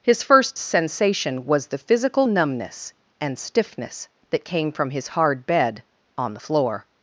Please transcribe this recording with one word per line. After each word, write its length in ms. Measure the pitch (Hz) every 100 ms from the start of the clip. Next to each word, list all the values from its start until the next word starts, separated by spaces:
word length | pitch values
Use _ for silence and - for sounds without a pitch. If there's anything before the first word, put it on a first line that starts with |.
His 200 | - 233
first 360 | - 269 240 -
sensation 880 | - 180 160 - 202 196 151 127
was 220 | 131 147 -
the 120 | 139
physical 500 | - 233 254 269 262
numbness 680 | 196 151 127 92 - - _ _ _
and 200 | 147 127
stiffness 720 | - 233 208 - 117 - - _ _
that 140 | 156
came 260 | - 175 156
from 200 | 151 135
his 180 | 139 -
hard 380 | 170 160 131 127
bed 380 | 170 120 110 _ _ _ -
on 160 | 123
the 60 | 107
floor. 500 | - 151 123 101 _ _